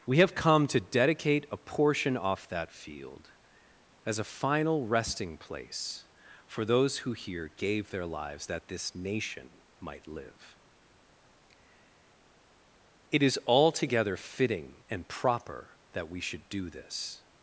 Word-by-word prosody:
We 130 Hz, -, +3 dB
have 185 Hz, +1 st, +8 dB
come 155 Hz, -4 st, +6 dB
to -, -, +3 dB
dedicate 145 Hz, -, +3 dB
a -, -, -5 dB
portion 145 Hz, -3 st, +2 dB
off 95 Hz, -4 st, -2 dB
that 85 Hz, -3 st, -5 dB
field 75 Hz, -3 st, -15 dB, 0.7 s
as 110 Hz, -1 st, -1 dB
a 110 Hz, -, -2 dB
final 150 Hz, +3 st, +1 dB
resting 110 Hz, -7 st, -1 dB
place -, -, -8 dB, 0.4 s
for 110 Hz, -, -4 dB
those 130 Hz, +4 st, +4 dB
who 125 Hz, -, -4 dB
here 90 Hz, -7 st, -8 dB
gave 105 Hz, +6 st, -3 dB
their 95 Hz, -3 st, -5 dB
lives 75 Hz, -3 st, -8 dB
that -, -, -7 dB
this -, -, -5 dB
nation 95 Hz, -8 st, -6 dB, 0.2 s
might -, -, -13 dB
live. -, -, -15 dB, 2.5 s
It 150 Hz, -1 st, +4 dB
is 135 Hz, -2 st, +5 dB
altogether 120 Hz, -, +5 dB
fitting 110 Hz, -, -3 dB
and 85 Hz, -, -7 dB
proper 120 Hz, -2 st, -2 dB
that 85 Hz, -3 st, -6 dB
we 90 Hz, 0 st, -9 dB
should -, -, -6 dB
do 95 Hz, -4 st, -6 dB
this. -, -, -8 dB
110 Hz, 130 wpm, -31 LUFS, 90-140 Hz, 2.5 s, have